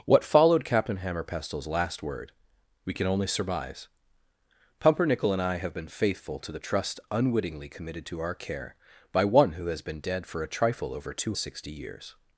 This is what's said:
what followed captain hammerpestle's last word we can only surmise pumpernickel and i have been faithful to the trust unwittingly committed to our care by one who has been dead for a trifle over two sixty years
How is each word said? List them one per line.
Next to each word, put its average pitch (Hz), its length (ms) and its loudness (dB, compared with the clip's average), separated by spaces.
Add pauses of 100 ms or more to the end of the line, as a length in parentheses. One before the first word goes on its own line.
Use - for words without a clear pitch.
what 131 180 8
followed 160 420 6
captain 110 320 2
hammerpestle's 85 680 -6
last 82 340 -2
word 67 300 -8 (520)
we 90 120 -6
can 95 100 -2
only 95 220 0
surmise 85 600 -4 (920)
pumpernickel 147 520 4
and 98 80 0
i 92 180 0
have 85 180 -6
been 82 120 -6
faithful 85 520 -2
to - 120 -10
the 76 60 -8
trust - 420 -4 (120)
unwittingly 101 580 0
committed 80 380 -10
to 82 120 -6
our 85 140 -2
care - 420 -8 (360)
by 107 120 4
one 104 280 6
who 85 160 -4
has 80 160 -4
been 78 160 -6
dead 90 260 -4
for - 160 -6
a 78 60 -4
trifle 113 440 0
over 71 220 -8
two - 220 -4
sixty - 360 -8
years 64 440 -12 (220)